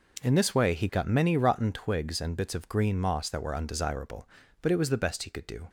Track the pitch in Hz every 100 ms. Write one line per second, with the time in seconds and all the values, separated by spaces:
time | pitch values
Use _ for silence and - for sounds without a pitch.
0 | _ - 127 147 202 131 104 82 101 98
1 | 80 123 170 160 123 - 110 - - 90
2 | 78 85 82 85 95 90 - 107 107 95
3 | 92 78 - 76 76 71 78 78 78 69
4 | 69 57 - - - _ 160 175 147 131
5 | 87 - - - - 52 85